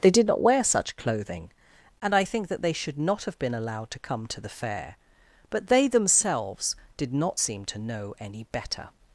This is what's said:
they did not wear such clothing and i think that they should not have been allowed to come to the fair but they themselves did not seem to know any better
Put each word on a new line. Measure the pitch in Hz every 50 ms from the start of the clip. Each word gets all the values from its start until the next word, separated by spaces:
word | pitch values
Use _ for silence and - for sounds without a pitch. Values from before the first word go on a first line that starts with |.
they | - 190
did | 185 233 226
not | 208 - -
wear | - 233 262 277 240
such | - - - - - -
clothing | - - 123 110 107 101 - 87 85 82 - _ _ _ _ - - _ - _ _
and | - 202 202
i | 196
think | 196 - - 226 202 -
that | 180 -
they | - 170
should | 156 - - 160 143 147
not | 151 175 202 202 -
have | - - _
been | 131 123 120
allowed | 113 113 113 110 110 110 -
to | - -
come | - - 135 113 110
to | 113 - -
the | 110 107
fair | - - - 113 104 101 127 135 104 _ _ _ _ _ _ _ _ _ _ _
but | - 214 196
they | - 247 262 277
themselves | 269 240 233 208 190 - - - 208 160 117 104 95 104 - - - - - - - _
did | - 147 120
not | 127 143 156 185 -
seem | - - - 107 98 98
to | - -
know | 107 110 113 117 107 104 101 110 -
any | 110 101 101 110 113 _
better | - 123 - - - - 80 - _ _ _ _